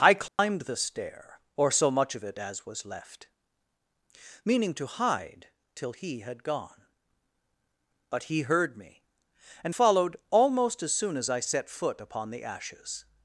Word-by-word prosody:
'I 200 Hz, -, +12 dB
climbed 200 Hz, 0 st, 0 dB
the -, -, -6 dB
stair, -, -, -5 dB
or 145 Hz, 0 st, +5 dB
so 140 Hz, -, +6 dB
much 135 Hz, 0 st, +2 dB
of 115 Hz, -, -11 dB
it 100 Hz, 0 st, -9 dB
as 100 Hz, -2 st, -7 dB
was -, -, -8 dB
left; -, -, -13 dB, 1.2 s
meaning 225 Hz, -5 st, +3 dB
to 140 Hz, -2 st, -6 dB
hide -, -, -2 dB, 0.3 s
till 120 Hz, -, -6 dB
he 130 Hz, -2 st, -8 dB
had 120 Hz, +1 st, -11 dB
gone. 150 Hz, 0 st, -6 dB, 1.2 s
But 125 Hz, -, -4 dB
he 160 Hz, -1 st, -1 dB
heard 160 Hz, -4 st, +2 dB
me; 100 Hz, -, -20 dB, 0.6 s
and 165 Hz, +1 st, -4 dB
followed 185 Hz, -5 st, +5 dB
almost 245 Hz, 0 st, +5 dB
as 160 Hz, -2 st, 0 dB
soon 195 Hz, -3 st, +1 dB
as 130 Hz, 0 st, -1 dB
I 125 Hz, -1 st, +1 dB
set -, -, -1 dB
foot -, -, -4 dB
upon 110 Hz, 0 st, -8 dB
the 120 Hz, +1 st, -10 dB
ashes. -, -, -8 dB
155 Hz, 160 wpm, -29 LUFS, 125-200 Hz, 1.2 s, I